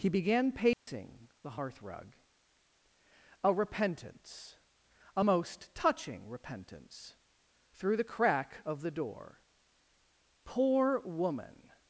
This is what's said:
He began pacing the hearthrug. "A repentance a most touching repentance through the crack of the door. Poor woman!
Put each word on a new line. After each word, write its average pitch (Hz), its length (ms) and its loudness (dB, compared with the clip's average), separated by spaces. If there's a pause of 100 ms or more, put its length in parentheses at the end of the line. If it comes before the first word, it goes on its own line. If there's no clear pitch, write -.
He 196 80 4
began 208 420 4
pacing 170 760 -2 (140)
the 139 180 -8
hearthrug. 101 540 -10 (1300)
"A 196 100 4
repentance - 1040 -4 (600)
a 196 80 4
most 185 520 0
touching - 540 -2
repentance - 880 -14 (560)
through 202 240 0
the 226 160 -2
crack 160 540 2
of 151 160 -4
the 165 80 -2
door. 143 500 -8 (1040)
Poor 262 540 4
woman! 170 760 -4 (180)